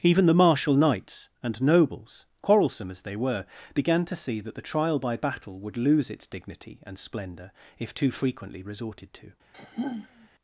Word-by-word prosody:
Even 175 +2 +6
the 165 - +7
martial 165 -5 +6
knights 140 -6 +1
and 115 0 -5
nobles, 145 -6 +3 0.2
quarrelsome 200 - +3
as 95 0 -13
they 100 - -8
were, 120 -3 -2 0.3
began 170 +4 +2
to 180 - -6
see 130 -10 -4
that 110 +1 -11
the - - -10
trial 155 0 0
by 125 -4 -3
battle 110 -9 -6
would 105 +1 -10
lose 140 +3 +3
its - - -11
dignity - - -14
and 95 -1 -13
splendour 95 -3 -9 0.3
if 115 -2 -8
too 140 -4 +1
frequently 100 -8 -5
resorted 105 +2 -11
to. - - -20
125 Hz, 165 wpm, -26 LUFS, 105-155 Hz, 0.3 s, the